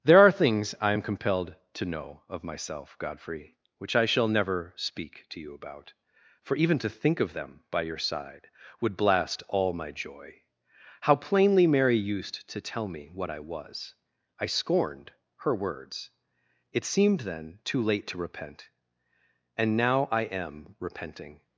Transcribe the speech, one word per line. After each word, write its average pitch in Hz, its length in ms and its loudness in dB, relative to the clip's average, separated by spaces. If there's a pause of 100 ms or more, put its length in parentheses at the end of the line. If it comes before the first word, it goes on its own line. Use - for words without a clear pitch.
"There 160 160 12
are 202 120 12
things 110 500 2
I 104 120 4
am 104 100 2
compelled 92 540 -2 (180)
to - 120 -6
know 76 440 -8
of 90 120 -8
myself, 76 580 -10
Godfrey, 76 580 -10 (220)
which 98 180 -4
I 117 80 4
shall 113 240 0
never 92 480 0
speak - 540 -12
to 85 100 -12
you 73 120 -12
about, 71 380 -16 (500)
for - 140 -4
even 160 240 2
to 117 100 -4
think 156 300 0
of 98 140 0
them 69 360 -10
by 85 120 -2
your 82 160 -6
side 71 520 -8 (300)
would 107 160 -2
blast 95 540 2
all 95 240 0
my 80 180 -8
joy. 71 520 -14 (580)
How 147 160 4
plainly 196 500 4
Mary 135 300 4
used 101 500 -4
to - 140 -8
tell 110 260 -6
me 78 260 -10
what 90 160 -4
I 76 120 -8
was! 76 540 -12 (440)
I 101 60 -2
scorned 92 680 -2 (280)
her 143 140 0
words! 82 580 -6 (600)
It 117 140 -4
seemed, 202 360 2
then, 85 440 -10
too 127 180 -2
late 107 240 -2
to - 100 -10
repent. 78 520 -10 (880)
And 110 180 2
now 127 380 2
I 113 80 0
am 85 580 -8
repenting 78 640 -10 (160)